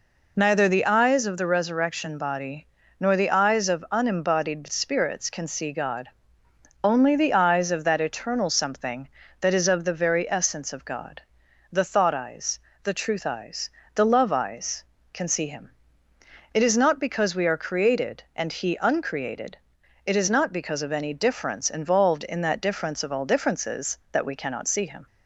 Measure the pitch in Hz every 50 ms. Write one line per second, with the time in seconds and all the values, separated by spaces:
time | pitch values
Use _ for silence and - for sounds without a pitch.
0 | _ _ _ _ _ _ _ 202 202 208 208 196 202 190 185 190 - - 208 220
1 | 240 254 269 277 233 208 185 180 185 175 175 175 170 165 170 165 165 170 - -
2 | - 160 151 147 151 139 139 135 139 135 - 151 _ _ _ _ _ _ _ _
3 | 185 196 196 185 196 - - 190 196 208 220 226 196 190 175 160 170 - 202 226
4 | 247 240 196 170 151 170 160 160 156 160 151 151 147 - - - - - 277 262
5 | 175 - - - - - - - 165 - - - 160 151 143 160 143 131 120 120
6 | 127 - _ _ _ _ _ _ _ _ _ _ _ _ _ _ - 202 226 247
7 | 262 285 294 285 311 285 - 196 180 175 175 180 180 175 180 160 151 165 160 156
8 | 160 156 - - - 233 247 247 208 165 - - 151 139 131 - - 127 120 127
9 | 139 - _ - - - _ _ - 185 185 190 175 190 185 175 170 185 170 156
10 | 170 165 170 170 180 - 196 185 175 - - 156 139 - - 135 _ - 131 120
11 | - - - - _ _ _ _ _ _ _ _ _ _ - 185 185 - - 208
12 | 185 170 151 135 123 117 120 113 - - - - _ _ _ _ _ 202 190 -
13 | - - 214 185 - 151 123 113 110 - - - - - _ - _ _ _ -
14 | 214 220 233 254 262 208 156 131 113 98 110 120 - - - - _ _ _ _
15 | _ _ - - 180 165 - - 156 147 139 120 - - _ _ _ _ _ _
16 | _ _ _ _ _ - - - - _ _ 220 233 240 214 233 254 302 294 269
17 | 294 269 - 220 208 196 170 185 175 165 160 156 - - 185 180 196 233 247 208
18 | 139 110 113 - - _ _ - 165 165 - - - 180 170 - - 220 294 339
19 | 302 - - 143 127 117 110 - 110 - - _ _ _ _ _ _ _ _ _
20 | _ 196 196 202 190 185 220 269 311 - 175 175 156 - 156 143 147 143 151 151
21 | 151 147 143 143 - 240 254 - - 135 107 107 - - - 156 156 156 180 196
22 | 202 180 160 147 151 - 170 175 170 160 - - - 196 202 - - 160 151 -
23 | - 139 139 135 139 135 220 277 - 277 180 - - 110 113 123 139 - - _
24 | _ _ - - - 139 135 - - 139 127 120 - - - 208 202 147 135 -
25 | - _ _ _ _